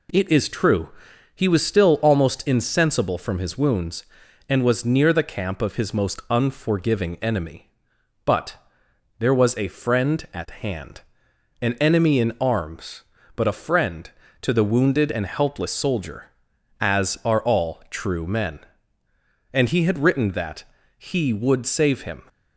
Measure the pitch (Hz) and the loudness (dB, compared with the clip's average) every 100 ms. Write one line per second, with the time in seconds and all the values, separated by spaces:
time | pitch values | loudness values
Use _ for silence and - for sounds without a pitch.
0 | - 185 196 151 - - 175 92 - - | 0 -2 4 2 2 0 2 2 0 -16
1 | - - _ _ 185 165 - 208 196 151 | -20 -20 _ _ 2 2 2 4 6 6
2 | 151 143 131 - - 123 113 - 160 135 | 4 6 4 0 0 0 0 0 0 0
3 | 95 87 - 92 87 - 143 104 82 - | -2 -4 -4 -4 -4 -2 0 0 -4 -10
4 | - - - _ - 135 123 117 120 131 | -18 -20 -20 _ -2 2 2 2 2 2
5 | 156 160 - - 92 95 107 - 104 107 | 4 2 -2 -6 -6 -2 -4 -2 -4 -2
6 | 98 - _ 120 135 - - 101 113 107 | -2 -4 _ 0 0 -4 -4 -2 0 -2
7 | 85 85 113 107 80 76 _ _ _ _ | -2 -4 -4 -4 -6 -12 _ _ _ _
8 | _ _ - 104 - - _ _ _ _ | _ _ -2 -2 -2 -20 _ _ _ _
9 | _ _ 117 131 123 - 98 - - 127 | _ _ 0 4 2 0 -8 -6 0 0
10 | 135 156 - 87 82 - 110 82 - - | 2 -2 -6 -12 -12 -8 -8 -8 -12 -20
11 | _ _ _ _ _ _ 117 120 151 165 | _ _ _ _ _ _ -6 0 2 4
12 | 165 135 117 - 131 107 78 80 - - | 4 2 0 0 0 0 -4 -12 -16 -20
13 | _ _ _ - 107 98 - 175 117 80 | _ _ _ -2 -2 -2 -2 0 0 -6
14 | - _ - _ - 113 104 117 135 139 | -16 _ -20 _ 0 2 2 4 2 2
15 | 151 117 95 - 143 - 90 - 143 120 | 0 -2 -6 -2 -2 -2 -6 -4 -2 -2
16 | 87 60 - _ _ _ _ _ 104 101 | -6 -14 -20 _ _ _ _ _ 0 0
17 | 95 - 117 110 120 107 82 - - - | -2 -4 0 0 2 0 0 -8 -14 -8
18 | 107 85 82 110 92 73 - _ _ _ | -4 -4 -2 -4 -4 -8 -20 _ _ _
19 | _ _ _ _ _ 135 120 175 165 185 | _ _ _ _ _ 0 2 2 2 2
20 | 151 143 107 90 82 78 - _ _ _ | 0 2 -2 -2 -8 -12 -20 _ _ _
21 | - 180 147 104 123 131 120 - 147 131 | -6 -2 0 0 0 0 0 0 0 0
22 | - 80 _ _ _ | -8 -14 _ _ _